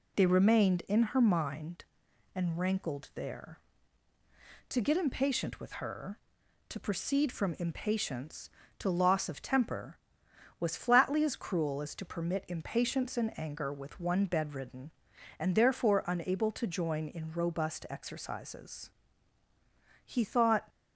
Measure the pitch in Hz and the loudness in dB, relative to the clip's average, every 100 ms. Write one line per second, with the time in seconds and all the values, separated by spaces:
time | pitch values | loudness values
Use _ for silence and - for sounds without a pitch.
0 | _ - 185 185 196 226 196 180 - 214 | _ 2 6 6 6 6 6 2 2 2
1 | 226 262 226 175 143 143 156 175 - _ | 4 4 4 4 0 -4 -8 -10 -18 _
2 | _ _ _ 185 175 165 185 190 165 143 | _ _ _ -2 -2 0 0 0 -2 -6
3 | - - 139 127 - 160 _ _ _ _ | -8 -8 -8 -8 -12 -18 _ _ _ _
4 | _ _ _ _ - - _ 262 208 311 | _ _ _ _ -20 -20 _ -2 2 2
5 | 320 - 285 - - - 127 - 117 98 | 0 0 0 0 -4 -8 -12 -8 -8 -8
6 | 170 208 _ _ _ _ _ - - 190 | -10 -12 _ _ _ _ _ -8 -4 -4
7 | - 277 294 - 190 165 170 - - 220 | 0 0 0 0 -2 -2 -4 -4 -2 -2
8 | - 123 151 - - - - _ 196 175 | -2 -6 -8 -14 -18 -20 -20 _ -2 4
9 | 180 190 - 143 - 269 - 101 113 - | 4 4 -2 -8 0 0 2 -4 -8 -16
10 | _ _ _ - - _ 170 - - 247 | _ _ _ -20 -20 _ -4 -4 6 6
11 | - 302 302 - - 175 151 139 147 - | 6 2 0 -2 -2 0 0 -2 -6 -8
12 | 180 - 165 190 - 170 - 233 240 262 | -8 -6 -2 -4 -4 -8 -2 0 0 0
13 | 247 - 226 - 156 147 139 143 135 - | -2 -2 -2 -4 -8 -4 -4 -4 -10 -6
14 | 170 185 190 160 151 143 127 127 139 _ | 0 0 2 0 0 -6 -8 -10 -12 _
15 | _ - - - 180 180 240 262 226 202 | _ -20 -20 -4 0 4 4 4 2 2
16 | - 175 - 185 220 - 208 165 165 156 | 2 -4 -2 0 0 -2 -4 -2 -2 -2
17 | 156 170 160 165 170 165 160 - - 139 | -4 -6 -6 -2 0 0 -4 -4 -10 -10
18 | - 160 - 107 113 - - - - _ | -10 -10 -8 -8 -8 -14 -14 -16 -16 _
19 | _ _ _ _ _ _ _ _ _ - | _ _ _ _ _ _ _ _ _ -20
20 | _ 247 220 254 226 220 - _ _ | _ -2 0 2 4 4 0 _ _